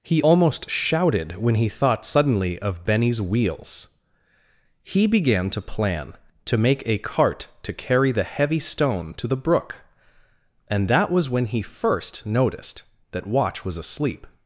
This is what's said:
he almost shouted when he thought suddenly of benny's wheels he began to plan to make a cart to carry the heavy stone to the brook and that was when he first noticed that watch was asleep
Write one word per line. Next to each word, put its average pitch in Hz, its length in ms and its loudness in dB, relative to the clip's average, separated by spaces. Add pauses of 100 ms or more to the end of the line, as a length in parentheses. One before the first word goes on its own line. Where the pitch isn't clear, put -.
he 160 200 0
almost 165 500 4
shouted 104 680 -2
when 117 160 2
he 110 140 2
thought 120 360 0
suddenly 104 540 2
of 90 260 -4
benny's 113 360 2
wheels 98 680 -2 (960)
he 202 240 2
began 131 440 2
to 104 100 -4
plan 87 540 -4 (300)
to - 120 0
make 123 300 2
a 110 120 0
cart - 500 0 (140)
to - 100 -8
carry 127 400 2
the 107 120 0
heavy 147 340 -2
stone 98 560 -2
to - 120 -6
the 123 100 0
brook - 460 -2 (840)
and 101 200 2
that 147 220 2
was 170 200 0
when 123 160 0
he 110 160 -2
first - 640 -4
noticed 113 560 0 (300)
that 90 140 -6
watch 107 380 -2
was 90 120 -4
asleep - 500 -4 (180)